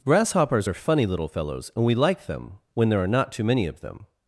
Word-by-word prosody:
Grasshoppers 150 - +3
are 100 - -2
funny 150 - +1
little 90 -5 -3
fellows, 75 -5 -7
and 115 - 0
we 120 0 +4
like 150 +10 +1
them 80 +6 -10
when 115 -1 +2
there 105 -4 +2
are - - -1
not 125 +7 0
too 115 - -5
many 120 -3 +1
of 75 - -11
them. - - -14
110 Hz, 240 wpm, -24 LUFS, 90-130 Hz, -, we